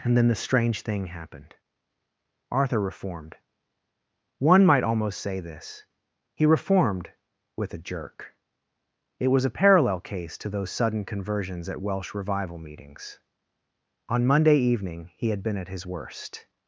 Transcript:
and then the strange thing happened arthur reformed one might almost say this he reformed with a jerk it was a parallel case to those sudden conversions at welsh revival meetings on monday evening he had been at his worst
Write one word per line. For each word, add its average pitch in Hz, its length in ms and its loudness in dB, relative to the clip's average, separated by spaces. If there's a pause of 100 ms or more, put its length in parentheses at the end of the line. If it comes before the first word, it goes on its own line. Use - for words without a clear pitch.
and 120 140 4
then 120 100 6
the 117 80 4
strange 117 460 0
thing 101 260 -4
happened 80 480 -14 (920)
arthur 127 320 0
reformed 87 540 -6 (1040)
one 180 260 6
might 143 180 6
almost 107 360 -2
say 95 200 -6
this - 460 -14 (480)
he 151 120 2
reformed 151 680 2 (440)
with - 180 -4
a 85 40 -8
jerk - 560 -10 (840)
it 127 80 0
was 131 180 4
a 127 60 0
parallel 151 480 4
case 87 400 -8
to 107 100 -6
those 98 220 -4
sudden 110 340 0
conversions 95 640 -4
at 78 120 -6
welsh 98 340 -6
revival 98 420 -4
meetings 73 600 -16 (920)
on 120 160 2
monday 151 320 4
evening 101 580 -2
he 117 140 -2
had 104 140 -4
been 107 140 -2
at 92 100 -6
his 90 200 -8
worst - 640 -10 (200)